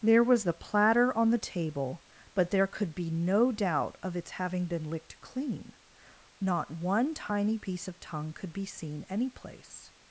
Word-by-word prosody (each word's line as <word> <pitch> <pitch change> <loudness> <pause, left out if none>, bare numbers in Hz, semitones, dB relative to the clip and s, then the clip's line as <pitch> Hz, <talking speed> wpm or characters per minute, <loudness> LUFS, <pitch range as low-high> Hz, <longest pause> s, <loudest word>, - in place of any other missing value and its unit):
There 225 +2 +8
was 240 -3 +5
the 170 - +2
platter 225 +8 +4
on 225 0 +5
the 235 - +5
table, 155 - -4 0.3
but 180 -3 +3
there 195 0 +4
could 195 -5 -4
be 170 -2 -3
no 190 +9 +4
doubt 195 -9 0
of 185 -2 -5
its 175 - -5
having 180 0 -2
been 170 -3 -4
licked 165 0 -8
clean. 260 0 -6 0.7
Not 185 -6 0
one 195 - +1
tiny 210 -4 0
piece 185 -3 -5
of 180 -1 -9
tongue 155 0 -7
could 180 +1 -9
be 195 +3 -5
seen 155 -6 -8
any 225 +7 0
place. 255 - -15
190 Hz, 180 wpm, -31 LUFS, 170-220 Hz, 0.7 s, There